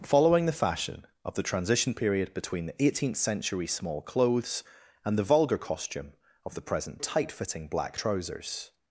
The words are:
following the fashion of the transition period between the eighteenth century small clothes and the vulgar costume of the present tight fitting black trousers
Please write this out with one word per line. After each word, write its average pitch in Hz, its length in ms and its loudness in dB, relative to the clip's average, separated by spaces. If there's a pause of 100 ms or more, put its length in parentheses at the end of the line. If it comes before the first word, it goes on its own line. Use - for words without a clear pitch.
following 165 440 6
the 160 40 2
fashion - 540 -2 (180)
of - 120 -6
the 101 80 0
transition 110 500 0
period 98 400 0
between 87 320 -4
the 80 180 -2
eighteenth 139 340 0
century 98 500 -2
small 78 340 -4
clothes 120 640 2 (420)
and 107 120 2
the 104 60 0
vulgar 139 360 4
costume - 540 -6 (300)
of - 120 -10
the - 60 -6
present - 380 -4
tight - 360 -2
fitting 82 340 -8
black 76 300 -2
trousers - 800 -4 (180)